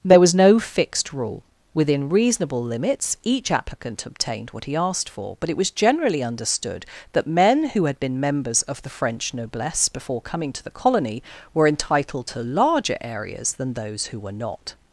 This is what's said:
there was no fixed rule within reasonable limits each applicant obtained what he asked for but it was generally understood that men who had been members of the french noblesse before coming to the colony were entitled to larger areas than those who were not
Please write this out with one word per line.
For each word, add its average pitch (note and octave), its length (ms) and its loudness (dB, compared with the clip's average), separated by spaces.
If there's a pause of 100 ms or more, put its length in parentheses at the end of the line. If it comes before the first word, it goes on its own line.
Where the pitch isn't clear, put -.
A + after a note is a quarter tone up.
there F#3 160 10
was F3+ 140 8
no G3 260 8
fixed - 540 -4
rule B2 300 -6 (320)
within C#3+ 340 2
reasonable F3+ 540 2
limits A#2+ 600 -4
each A#3+ 280 -2
applicant - 520 -6
obtained A2+ 460 -8
what A2+ 140 -12
he C#3 120 -6
asked F3+ 320 -2
for G2 320 -10
but D#3+ 80 -4
it D#3+ 100 -2
was F#3+ 120 0
generally A3+ 540 2
understood A2+ 640 -6 (240)
that - 160 0
men G3+ 380 4 (100)
who F#3+ 100 2
had C#3 140 -2
been C3 200 -2
members C#3 440 0
of - 180 -8
the - 80 -12
french A2+ 420 -4
noblesse A#2+ 580 -4
before - 320 -6
coming E3 320 -6
to - 100 -10
the - 80 -12
colony C#3 500 0 (320)
were D#3 140 4
entitled D3 600 0
to - 140 -8
larger G3+ 600 0
areas A2 540 -8
than C3 180 -4
those G#2+ 340 -6
who A2 140 -10
were G2+ 100 -10
not G#2 460 -10 (160)